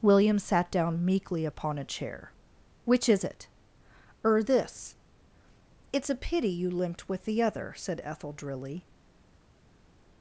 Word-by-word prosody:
William 205 0 +7
sat 175 -2 +1
down 170 -1 +1
meekly 185 -3 +1
upon 150 0 -4
a 140 - -6
chair. - - -7 0.5
"Which 250 +1 +5
is 205 -4 +6
it?" - - -7 0.8
"Er 220 0 +6
this." 250 +4 0 1.0
"It's 280 +1 0
a 275 - +2
pity 260 -2 0
you 180 0 -2
limped 180 -1 -3
with 190 -1 -5
the 220 +2 +1
other," 220 - -2
said 180 -4 -5
Ethel 150 -1 -8
drily. 140 +2 -9
180 Hz, 135 wpm, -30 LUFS, 165-220 Hz, 1.0 s, William